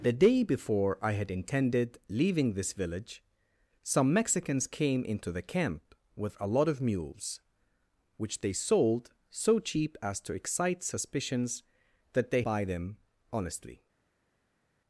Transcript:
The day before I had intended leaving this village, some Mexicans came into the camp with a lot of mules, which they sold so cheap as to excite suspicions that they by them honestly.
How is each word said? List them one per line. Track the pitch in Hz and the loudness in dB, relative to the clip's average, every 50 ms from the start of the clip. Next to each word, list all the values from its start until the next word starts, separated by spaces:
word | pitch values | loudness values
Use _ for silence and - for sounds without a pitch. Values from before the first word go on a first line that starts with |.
The | 110 123 120 | 2 2 4
day | 127 180 226 254 254 | 6 6 6 6 4
before | 240 185 143 - - - 110 101 98 98 92 - | 2 2 0 -2 0 0 2 2 2 2 0 0
I | 107 107 | 0 -2
had | 104 101 104 95 | 0 0 -2 -4
intended | 92 92 87 - 139 135 135 123 123 123 120 117 - - _ - | -4 -6 -4 -2 0 2 2 2 2 2 0 0 -6 -20 _ -6
leaving | 95 113 160 196 185 156 135 120 98 | -2 0 0 2 2 2 0 0 0
this | 95 92 - - | -2 -4 -4 -4
village, | - 95 85 82 95 113 - - - _ _ _ _ _ _ _ _ _ _ _ _ _ | -4 -4 -4 -4 -8 -8 -12 -18 -20 _ _ _ _ _ _ _ _ _ _ _ _ _
some | - - 156 131 135 | 0 2 4 4 4
Mexicans | 160 208 - - - 180 - - 143 131 127 | 4 2 2 2 -2 -2 0 -2 -2 -2 -2
came | - - - 151 139 131 127 - | -4 -2 -2 0 2 2 0 0
into | - 110 101 - 92 | -2 -4 -4 -4 -6
the | 85 90 87 | -6 -6 -8
camp | - - 185 170 110 80 73 _ _ - _ _ _ _ | -4 -2 -2 -2 -2 -4 -6 _ _ -20 _ _ _ _
with | - 101 104 - - | -6 -6 -6 -6 -6
a | 101 | -4
lot | 101 107 135 151 | 0 2 2 2
of | 165 147 127 | 2 0 0
mules, | 135 117 101 90 78 69 - - - - - - _ _ _ _ _ _ _ _ _ _ _ _ _ _ _ | 0 0 0 -2 -4 -6 -10 -10 -10 -10 -10 -12 _ _ _ _ _ _ _ _ _ _ _ _ _ _ _
which | - 107 104 - - | -8 -6 -6 -6 -4
they | - 101 92 | -2 -2 -2
sold | - - - 220 196 139 113 113 120 - - _ _ _ _ | -2 0 2 4 6 6 4 4 0 -2 -10 _ _ _ _
so | - - - 220 226 220 | -10 -2 2 4 4 4
cheap | - - - 156 156 151 _ - | 2 -2 -2 -2 -2 -2 _ -6
as | - 101 98 - | -6 -4 -4 -4
to | - - - | -6 -6 -8
excite | 95 - - - - 175 180 180 180 | -6 -4 -4 -2 -2 0 -2 -2 -4
suspicions | - - - 117 - _ - 143 - - 135 123 123 120 - - _ _ _ _ _ _ _ _ _ _ - | -6 -6 -4 -4 -6 _ -4 -6 -4 -2 -2 -2 -2 -2 -6 -10 _ _ _ _ _ _ _ _ _ _ 0
that | 127 120 - | 0 0 2
they | - 127 | 0 0
by | 113 113 107 104 104 | 2 2 0 0 0
them | 95 90 85 87 95 107 _ _ _ _ _ _ _ | -2 -2 -4 -4 -6 -8 _ _ _ _ _ _ _
honestly. | - 113 92 85 - - - 62 62 _ _ _ _ _ _ _ _ _ _ _ _ _ _ _ _ _ _ _ _ _ _ | -4 -4 -4 -4 -8 -10 -12 -16 -20 _ _ _ _ _ _ _ _ _ _ _ _ _ _ _ _ _ _ _ _ _ _